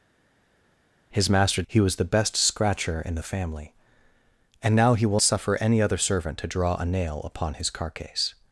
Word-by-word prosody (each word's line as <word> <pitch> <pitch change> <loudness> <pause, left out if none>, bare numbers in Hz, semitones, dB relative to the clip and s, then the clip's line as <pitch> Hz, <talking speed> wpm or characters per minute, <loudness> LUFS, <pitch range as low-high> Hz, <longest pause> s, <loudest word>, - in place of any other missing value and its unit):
His 100 -1 +1
master 95 -1 +3
he 110 - +3
was 95 -2 +2
the 90 - -1
best 105 +5 +1
scratcher 95 -6 +1
in 85 -1 -7
the 80 - -7
family; 80 -6 -8 0.9
and 110 -1 +2
now 120 +2 +6
he 115 +1 0
will 105 -1 +2
suffer 105 -2 +3
any 110 +1 +2
other 105 -2 +1
servant 85 -4 -1
to - - -6
draw 90 -1 -1
a - - -6
nail 85 -4 -4
upon - - -7
his - - -3
carcase. - - -4
95 Hz, 175 wpm, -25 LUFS, 90-105 Hz, 0.9 s, now